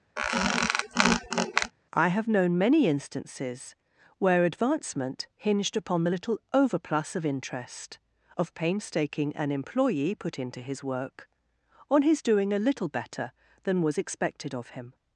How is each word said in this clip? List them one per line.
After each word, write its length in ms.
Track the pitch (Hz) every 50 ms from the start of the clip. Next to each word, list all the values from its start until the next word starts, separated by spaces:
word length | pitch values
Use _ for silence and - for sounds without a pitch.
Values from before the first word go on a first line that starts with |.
| _ _ _ 76 69 - - - 64 - - - - - - - - - - - - - - - - - - - - - - - - - _ _ _ _ -
I 160 | 151 160 180
have 180 | 175 220 220
known 300 | 226 214 196 180 180 175
many 280 | 175 190 233 294 330 269
instances 880 | 175 143 139 - - - 139 - - - - 139 127 123 127 - - - _ _ _ _ _ _ _ _ _
where 240 | 202 185 180 180 175
advancement 840 | 175 - - 233 254 320 302 - - - 143 127 131 135 - - _ _
hinged 400 | _ - 214 208 202 196 - -
upon 300 | 214 - - 180 170 165
the 80 | 175
little 300 | 185 180 - 233 220 - _ _ -
overplus 640 | 269 277 254 - 160 - - 160 151 151 - -
of 100 | 190 160
interest, 720 | 151 135 131 - - - 127 120 - - - - - - _ _ _ _ _ _ _ -
of 180 | - 175 - _
painstaking 800 | - 170 165 185 208 - - - 175 151 147 - - 147 147 -
an 160 | - 151 139
employee 640 | 143 139 135 - - 254 269 262 170 143 139 175 208
put 240 | _ - 170 - -
into 220 | 127 127 - 127
his 240 | 120 135 139 - 139
work, 440 | 135 131 127 135 - _ - - _ _ _ _ _ _ _ _ _ _ - - _
on 120 | 269 302
his 200 | 277 311 320 -
doing 300 | - 254 214 202 196 196
a 60 | 208 202
little 300 | 208 269 277 - 202 151
better 440 | - 123 - - - - 120 123 _ _ _ _ _ _ _
than 180 | 196 185 185
was 160 | 165 151 147 202
expected 560 | - - - _ 185 165 - - - 143 135
of 160 | 123 117 -
him. 240 | - 135 120 123 _ _ _ _ _